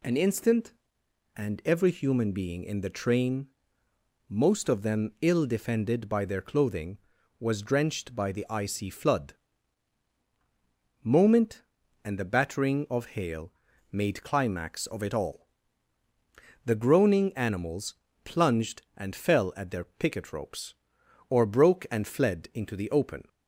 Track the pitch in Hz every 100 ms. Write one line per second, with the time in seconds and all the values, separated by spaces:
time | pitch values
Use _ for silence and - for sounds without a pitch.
0 | - 127 190 196 226 233 226 _ _ _
1 | _ _ _ - 104 104 - 170 185 175
2 | 135 127 107 95 90 87 87 101 92 -
3 | 123 123 127 131 139 _ _ _ _ _
4 | _ _ _ 101 151 214 - 110 107 107
5 | 107 _ 165 175 139 113 - 113 104 117
6 | 104 104 95 95 - 143 135 92 80 101
7 | _ _ _ _ 113 104 104 139 156 -
8 | - 117 98 98 - 110 101 - 95 -
9 | 156 104 71 - _ _ _ _ _ _
10 | _ _ _ _ _ _ _ _ _ _
11 | 110 147 208 233 220 - _ _ _ _
12 | 104 101 92 120 139 - 135 139 151 123
13 | 113 - 87 80 80 _ _ _ _ 98
14 | 104 98 - 143 123 90 80 - - 110
15 | 101 117 87 - _ _ _ _ _ _
16 | _ _ _ - - _ 120 110 120 170
17 | 208 196 196 131 117 95 85 87 - -
18 | _ _ - 165 160 117 113 - _ -
19 | 95 - - 151 95 95 92 90 - _
20 | 160 101 - 78 67 - - _ _ _
21 | _ _ _ 123 110 113 165 180 - 110
22 | 101 - 123 87 - - 101 95 101 147
23 | - - - _